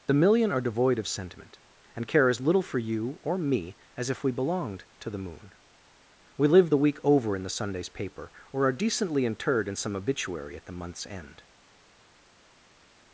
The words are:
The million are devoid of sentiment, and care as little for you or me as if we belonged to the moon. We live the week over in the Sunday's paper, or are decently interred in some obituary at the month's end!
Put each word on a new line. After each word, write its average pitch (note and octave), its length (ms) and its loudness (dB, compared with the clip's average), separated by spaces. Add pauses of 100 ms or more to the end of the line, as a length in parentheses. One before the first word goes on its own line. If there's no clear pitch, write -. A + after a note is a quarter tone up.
The C#3 80 4
million G#3 360 4
are C3 100 0
devoid B2 360 2
of G#2+ 100 -4
sentiment, - 520 -10 (360)
and A2+ 120 -6
care C#3 200 4
as B2 140 2
little F3 220 2
for C3+ 160 -2
you A2+ 420 -4
or E3+ 160 -4
me C3 400 -2 (180)
as B2+ 140 -6
if C3 140 -4
we C3+ 80 2
belonged C3 540 -4 (140)
to - 120 -8
the G2+ 80 -6
moon. F#2 340 -12 (840)
We C#3+ 100 4
live E3 240 8
the D3+ 80 4
week D3 260 2
over B2 320 4
in F#2+ 80 -4
the F#2 60 -6
Sunday's F#2+ 400 -6
paper, - 420 -10 (220)
or C3+ 120 2
are C3 180 0
decently E3 420 0
interred A2 420 0
in G2 80 -4
some G2+ 220 -6
obituary E2+ 580 -4
at - 120 -16
the F2+ 40 -12
month's F2 340 -10
end! D#2+ 380 -14 (1700)